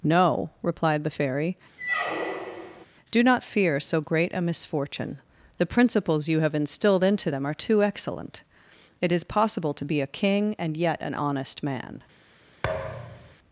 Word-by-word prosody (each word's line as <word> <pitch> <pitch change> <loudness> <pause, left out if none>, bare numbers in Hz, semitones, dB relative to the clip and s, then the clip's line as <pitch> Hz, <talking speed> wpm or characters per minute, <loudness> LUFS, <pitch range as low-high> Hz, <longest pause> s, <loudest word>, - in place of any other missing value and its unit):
"No," 170 +1 +3
replied 160 -3 0
the 155 - -3
Fairy, 145 +6 -2 1.5
"do 235 +1 +4
not 250 -1 +4
fear 175 -9 +1
so 160 +2 +6
great 165 +3 0
a 185 - -3
misfortune; 155 -5 -1 0.4
the 175 - +3
principles 180 -8 +2
you 160 -1 +2
have 155 -2 +1
instilled 185 +6 +2
into 195 -3 +2
them 140 -1 -4
are 150 - -2
too 205 +6 +2
excellent. 205 -1 -4 0.6
It 180 -1 0
is 175 -1 +2
possible 210 -7 0
to 140 - -6
be 150 -2 0
a 135 - -3
king 200 +7 0
and 160 -2 -4
yet 165 -2 0
an - - -5
honest 140 -2 -3
man. 135 -5 -7
165 Hz, 145 wpm, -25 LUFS, 150-195 Hz, 1.5 s, so